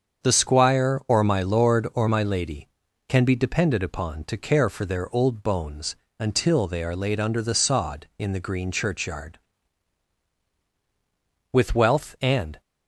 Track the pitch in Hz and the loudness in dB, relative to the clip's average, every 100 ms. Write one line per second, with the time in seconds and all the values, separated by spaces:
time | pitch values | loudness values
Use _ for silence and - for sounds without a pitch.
0 | _ _ 127 - - 127 127 135 131 135 | _ _ 0 2 2 4 6 4 0 -2
1 | - 113 104 98 95 107 120 117 113 - | 2 4 4 2 2 2 4 2 0 -2
2 | 110 110 101 95 85 73 - _ _ _ | 0 2 0 -2 -4 -8 -14 _ _ _
3 | - 131 127 120 131 - 170 110 92 - | 0 2 4 2 2 2 2 0 -4 -6
4 | 85 78 78 110 - 151 113 - 98 90 | -6 -8 -8 -10 0 0 0 -2 -6 -4
5 | 90 123 131 110 110 92 76 76 - - | -2 0 0 0 -2 -2 -4 -8 -10 -12
6 | _ _ 110 - 170 160 92 85 82 87 | _ _ -4 0 2 2 0 -4 -4 -4
7 | 101 107 110 113 110 117 - 131 78 78 | -2 -2 -2 -2 -2 -2 0 0 -2 -10
8 | - - 104 95 92 92 92 - 107 90 | -16 -8 -6 -4 -4 -4 -4 -4 -4 -4
9 | - 76 80 - _ _ _ _ _ _ | -8 -8 -12 -18 _ _ _ _ _ _
10 | _ _ _ _ _ _ _ _ _ _ | _ _ _ _ _ _ _ _ _ _
11 | _ _ _ _ _ 127 113 117 113 147 | _ _ _ _ _ 0 2 4 4 2
12 | - - 127 135 80 76 _ _ | -4 -4 0 0 -2 -12 _ _